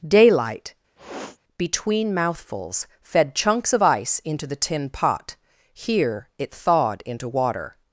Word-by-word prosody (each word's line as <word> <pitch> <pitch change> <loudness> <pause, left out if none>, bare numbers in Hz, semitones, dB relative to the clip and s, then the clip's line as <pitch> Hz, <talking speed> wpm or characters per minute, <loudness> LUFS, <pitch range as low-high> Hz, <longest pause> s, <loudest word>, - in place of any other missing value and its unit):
Daylight, 230 - +5 0.8
between 215 +5 -1
mouthfuls, 170 - -3
fed 155 -6 +1
chunks 220 - +2
of 240 -5 +4
ice - - +3
into 155 -2 -5
the 145 0 -8
tin 145 -2 -1
pot, - - -2 0.4
here 120 - -2
it 140 - -7
thawed 145 - +1
into 120 0 -8
water. 130 -1 -3
160 Hz, 120 wpm, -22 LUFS, 130-210 Hz, 0.8 s, Daylight